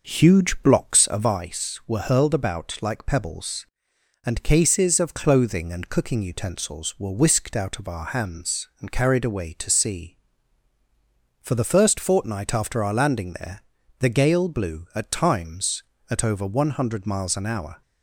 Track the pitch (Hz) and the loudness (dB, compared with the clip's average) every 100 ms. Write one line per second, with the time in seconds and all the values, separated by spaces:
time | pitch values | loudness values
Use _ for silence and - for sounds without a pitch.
0 | - - 160 190 180 - 135 120 - - | -10 6 8 8 4 2 4 4 4 2
1 | - 104 113 98 90 - - - - 110 | 2 2 0 -2 -6 -8 -10 -10 -6 -6
2 | - 127 151 147 120 85 - - 104 110 | 2 2 4 2 -2 -6 -8 -6 -6 -4
3 | - 135 104 87 - - - _ _ _ | -2 -2 -2 -10 -10 -10 -14 _ _ _
4 | _ _ - 120 - 151 170 - 185 - | _ _ -4 -2 4 4 4 2 2 2
5 | 170 - - 135 117 85 85 87 - - | 0 0 4 4 4 -2 -6 -8 -4 -4
6 | - 123 92 - 95 85 - 76 - - | -2 -4 -4 -6 -8 -8 -10 -8 -10 -8
7 | 98 95 160 - - 113 95 - 98 85 | -8 0 2 2 -2 -6 -6 -8 -10 -10
8 | 80 127 101 82 76 - - _ - - | -6 -4 -4 -6 -6 -8 -8 _ -6 0
9 | 127 131 120 98 82 - - - 117 92 | 2 2 0 -4 -8 -10 -2 0 0 -6
10 | 87 _ _ _ _ _ _ _ _ _ | -12 _ _ _ _ _ _ _ _ _
11 | _ _ _ _ - 113 110 180 214 - | _ _ _ _ -4 -2 4 4 4 2
12 | - 185 123 101 101 113 107 120 101 110 | 2 2 0 -6 -4 -2 -2 -2 0 2
13 | 147 113 90 85 87 98 _ _ _ _ | 2 0 -4 -10 -12 -14 _ _ _ _
14 | 131 117 143 175 180 143 92 80 87 107 | 0 4 4 4 0 -2 -4 -6 -8 -8
15 | - - 170 110 82 87 - - _ _ | -6 0 2 2 -4 -6 -6 -6 _ _
16 | _ 113 113 98 98 117 151 139 123 110 | _ 0 0 -2 -2 0 -2 -2 -4 -4
17 | 104 98 92 - 104 113 78 87 _ _ | -4 -4 -4 -4 -4 -6 -8 -14 _ _